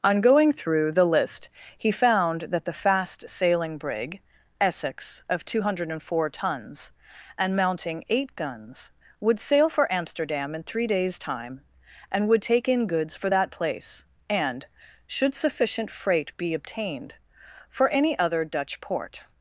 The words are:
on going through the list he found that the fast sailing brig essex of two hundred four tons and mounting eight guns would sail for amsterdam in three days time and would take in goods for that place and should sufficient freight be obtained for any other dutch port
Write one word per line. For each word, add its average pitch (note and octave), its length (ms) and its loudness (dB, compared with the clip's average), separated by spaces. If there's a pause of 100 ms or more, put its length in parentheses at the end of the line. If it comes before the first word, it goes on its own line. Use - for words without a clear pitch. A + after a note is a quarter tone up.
on G3+ 160 4
going C#4+ 320 8
through D#3 420 0
the F3+ 120 6
list D#3 440 2 (280)
he A3 140 2
found F#3 500 2
that E3+ 240 -4
the E3 80 -4
fast - 560 0
sailing E3+ 480 2
brig C#3 420 -6 (400)
essex - 720 -2
of F3 160 -2
two A3+ 160 -2
hundred E3+ 400 -4
four D#3+ 260 -2
tons D3 640 -6 (460)
and F#3+ 180 0
mounting F#3 540 -2
eight C4 260 -2
guns B2 560 -8 (280)
would G#3+ 200 2
sail D4 300 4
for C#4+ 240 0
amsterdam D3+ 640 -4
in E3 80 -8
three A#3 240 -4
days F#3 320 0
time B2+ 420 -6 (500)
and G3+ 180 0
would A3 120 4
take A#3 260 2
in B3 200 2
goods D#3+ 260 -2
for G3 160 -4
that F#3+ 220 2
place - 540 -4 (240)
and C#3+ 380 -2 (400)
should - 260 0
sufficient - 560 0
freight - 480 -2
be E3+ 160 -2
obtained F3+ 640 -8 (560)
for - 180 2
any D4 300 2
other E3 260 2
dutch D3 360 -6
port - 440 -6 (160)